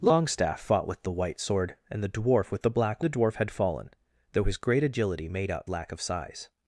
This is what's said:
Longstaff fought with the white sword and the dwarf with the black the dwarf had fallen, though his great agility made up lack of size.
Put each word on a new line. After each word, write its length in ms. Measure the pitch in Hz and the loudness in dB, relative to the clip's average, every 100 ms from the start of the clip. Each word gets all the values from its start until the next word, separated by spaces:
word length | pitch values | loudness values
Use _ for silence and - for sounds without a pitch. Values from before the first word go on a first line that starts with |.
Longstaff 560 | 175 160 160 - 80 - | 6 4 2 0 0 -2
fought 280 | - 101 - | 0 2 2
with 160 | 87 | -4
the 80 | 95 | -4
white 280 | 87 90 - | -2 -2 -4
sword 360 | - 98 90 - _ | 0 0 0 -6 _
and 120 | 107 | -4
the 60 | 101 | -4
dwarf 400 | 110 113 123 - | 0 4 4 2
with 140 | 101 | 0
the 80 | 117 | 0
black 340 | 120 110 107 | 2 0 0
the 80 | 165 | -2
dwarf 260 | 131 110 | 2 2
had 140 | - 107 | 2 -4
fallen, 420 | - 98 71 50 _ _ _ _ | 0 0 0 -10 _ _ _ _
though 100 | - | 0
his 140 | 104 95 | 0 0
great 260 | - 127 | 0 2
agility 460 | 147 123 104 82 80 | 2 0 -2 -2 -4
made 240 | 92 95 | -4 -2
up 180 | 85 - | -4 -4
lack 220 | 87 - | -6 -6
of 120 | 85 | -8
size. 480 | - 87 57 - - _ | -4 -4 -6 -14 -18 _